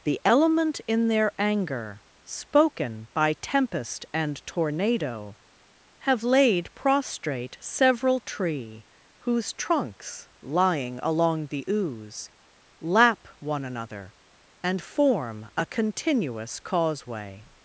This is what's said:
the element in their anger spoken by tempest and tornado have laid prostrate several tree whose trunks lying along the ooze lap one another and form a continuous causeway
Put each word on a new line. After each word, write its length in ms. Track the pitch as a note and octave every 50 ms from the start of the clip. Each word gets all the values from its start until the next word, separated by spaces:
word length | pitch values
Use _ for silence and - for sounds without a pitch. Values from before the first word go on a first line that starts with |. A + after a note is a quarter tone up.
| _
the 160 | D3+ C#3+ - _
element 560 | G3 A3+ C#4 D#4 E4 D#4+ D#4+ D#4+ D#4+ D4 - -
in 200 | - A3 A3+ A#3
their 240 | A3+ A3 G#3+ A3 G#3 -
anger 640 | - G3+ G#3 G#3+ G#3 F#3+ D3 C#3 A#2+ A2 G#2+ G2+ G2 _ _ _ _ _
spoken 840 | - - - - _ - D4 D#4+ D#4 _ - D3 A#2+ A2 A2 A2 - _
by 200 | D#3 D#3 D#3 D#3
tempest 720 | _ - - - C#4 C4+ - - D3 A#2+ - - - - - -
and 300 | D#3+ D#3+ D3+ C#3+ - _
tornado 920 | - - F3 E3 D3+ D3 D#3+ G3 A3 A#3+ G3+ D#3+ C3 A#2+ A2 G#2 G#2 G2+ _ _ _ _ _ _ _ _ _ _ _ _ _
have 240 | - C4+ C4 A3 A3
laid 500 | A#3+ B3+ C4+ C#4 B3 G3 F3 E3+ - _
prostrate 840 | - - C#4 C#4 C#4+ C4 - - - - D#3 C3+ B2 B2 C3 - -
several 600 | - - - - C4+ C4 B3 A3+ C4 C4 B3+ B3+
tree 680 | _ - - - F#3+ E3+ D#3 C#3 A#2 A2 A2 A2 - _ _ _ _ _ _ _
whose 340 | - A#3+ A#3+ A#3+ G#3+ - -
trunks 760 | - - - E4+ D4 F3+ A#2 G2+ _ - - - - - _ _ _
lying 580 | - C3 D3 F3 F#3 F#3 E3+ D3 B2+ B2 B2 B2 -
along 440 | D#3+ D#3+ D#3+ E3 E3 D#3+ D#3+ D#3
the 160 | C#3+ D3 C#3 - -
ooze 600 | G#3 G#3+ G3 D3+ B2 A2 G#2+ G#2 - - - - _ _ _ _ _ _ _ _ _ _
lap 460 | D#3+ E3 F3+ A3 A#3+ A#3+ G#3+ - - - - _
one 240 | D3 D3 D3+ C#3+ C#3
another 500 | B2+ B2+ A#2+ A2+ A2 A2 G2+ G2 A2 _ _ _ _ _ _ _ _ _ _
and 200 | - F3+ F#3 F#3
form 680 | - - - - D4 C#4 A#3 E3 B2+ A#2 A2 G#2+ G#2+ - _
a 100 | - E3
continuous 920 | - - - A3 G#3+ - - - E4 D4 B3 F3 C3+ A#2 A2 A2+ A#2+ - -
causeway 880 | _ - G3 F3 E3 D#3+ D#3 C#3 - B2+ A#2 G#2+ G#2 G2+ G2 G#2 A2 - - _